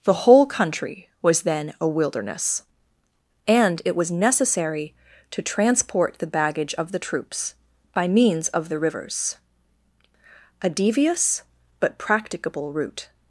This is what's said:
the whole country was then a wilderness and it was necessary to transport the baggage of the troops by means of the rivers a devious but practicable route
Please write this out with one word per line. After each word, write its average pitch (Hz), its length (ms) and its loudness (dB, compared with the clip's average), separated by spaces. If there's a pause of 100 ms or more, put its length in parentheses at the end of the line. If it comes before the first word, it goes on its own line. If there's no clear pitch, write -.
the 196 100 4
whole 262 340 8
country - 640 -4 (120)
was 165 220 2
then 151 360 -4
a 165 80 0
wilderness 139 760 -4 (840)
and 208 380 2
it 175 100 -2
was 170 140 0
necessary 170 880 -2 (340)
to - 140 -8
transport - 760 0
the 160 160 -8
baggage 151 400 -2
of 165 180 -6
the 190 80 -4
troops - 540 -8 (400)
by 180 140 -2
means 190 420 2
of 165 200 -4
the 156 100 -4
rivers - 580 -4 (1300)
a 185 60 0
devious 233 720 0 (380)
but - 180 -2
practicable 165 760 -4
route - 380 -8 (220)